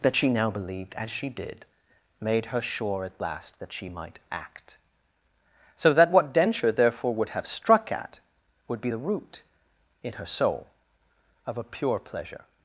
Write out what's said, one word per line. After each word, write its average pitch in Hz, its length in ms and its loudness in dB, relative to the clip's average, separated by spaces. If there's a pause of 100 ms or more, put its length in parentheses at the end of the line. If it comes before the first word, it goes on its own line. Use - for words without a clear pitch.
That 131 160 2
she 139 140 4
now 113 200 2
believed 95 460 -8
as 110 160 -8
she - 180 -8
did - 360 -10 (560)
made 110 260 0
her 123 140 -2
sure 98 440 -4
at - 140 -12
last 80 400 -8
that - 140 -12
she 92 160 -10
might 85 320 -12 (120)
act; - 460 -12 (1000)
so 160 160 6
that 165 200 8
what 156 200 6
Densher 165 400 4
therefore 117 440 2
would 110 140 -2
have - 180 -6
struck - 440 4
at - 280 -8 (480)
would 117 120 -4
be 117 120 -4
the 113 80 -4
root, 160 460 -6 (600)
in 123 100 -6
her 98 120 -10
soul, - 480 -2 (720)
of 117 100 -6
a 117 80 -6
pure 120 340 -2
pleasure. - 460 -10 (200)